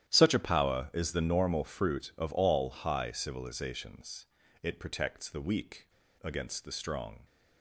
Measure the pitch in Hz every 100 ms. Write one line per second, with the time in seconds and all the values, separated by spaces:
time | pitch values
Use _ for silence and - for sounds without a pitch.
0 | _ - 160 117 - 82 69 64 67 85
1 | 82 85 82 87 92 80 73 - 92 69
2 | - - 80 - 95 73 64 - 82 69
3 | 60 57 - 64 62 58 69 62 52 50
4 | - - - _ _ _ 85 - - -
5 | 71 - - 73 73 104 - - _ _
6 | _ _ 82 71 62 - 73 - - 71
7 | 55 55 - _ _ _